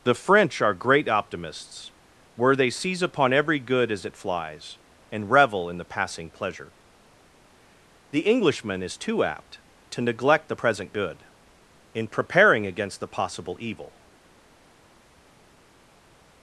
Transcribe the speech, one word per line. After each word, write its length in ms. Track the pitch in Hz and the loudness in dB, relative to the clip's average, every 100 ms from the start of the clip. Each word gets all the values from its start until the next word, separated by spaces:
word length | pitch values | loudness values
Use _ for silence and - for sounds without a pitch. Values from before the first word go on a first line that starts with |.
The 120 | 123 | 2
French 460 | 117 - 208 170 - | 0 4 6 6 2
are 120 | 110 | 0
great 340 | 90 117 143 127 | 0 2 2 4
optimists; 840 | 107 - 87 82 - - - - _ _ _ _ | 0 -2 -10 -10 -12 -16 -18 -20 _ _ _ _
where 220 | - 127 | 0 2
they 160 | 135 127 | 4 2
seize 320 | - 185 180 | 0 -4 -2
upon 300 | 180 - 131 | -4 2 4
every 260 | 135 151 151 | 4 2 -2
good 320 | 120 127 117 | 0 0 0
as 120 | 101 | -2
it 140 | - - | -6 -8
flies, 640 | 101 87 80 78 - - _ - - | -4 -4 -6 -12 -18 -20 _ -20 -10
and 180 | 110 104 | -8 4
revel 400 | 135 135 101 87 | 6 6 2 -4
in 80 | 87 | -8
the 80 | |
passing 460 | 85 - 95 - 82 | -8 -6 -6 -6 -14
pleasure. 420 | - 98 85 69 _ _ _ _ _ _ _ _ _ _ _ _ _ _ | -8 -8 -8 -18 _ _ _ _ _ _ _ _ _ _ _ _ _ _
The 120 | 147 | -2
Englishman 600 | 185 247 180 - 107 95 | 2 4 4 2 -4 -4
is 160 | 90 - | -6 -8
too 260 | - 220 | -4 0
apt 380 | 92 76 - - _ _ _ | -2 -2 -14 -20 _ _ _
to 100 | - | -4
neglect 460 | 120 113 131 156 - | -4 0 2 2 0
the 80 | |
present 420 | 107 120 110 92 | -2 -2 -2 -6
good 320 | 107 92 73 - _ _ _ _ _ _ | -4 -6 -8 -20 _ _ _ _ _ _
in 120 | 113 110 | -8 -6
preparing 600 | - 117 170 208 131 101 | -6 0 6 6 4 0
against 320 | 92 101 - | -4 -6 -6
the 80 | 98 | -10
possible 500 | - 95 - 87 90 | -6 -6 -6 -10 -8
evil. 440 | 113 - 73 - - _ _ _ _ _ _ _ _ _ _ _ - _ _ _ _ _ _ _ _ _ _ _ | -10 -10 -14 -20 -20 _ _ _ _ _ _ _ _ _ _ _ -20 _ _ _ _ _ _ _ _ _ _ _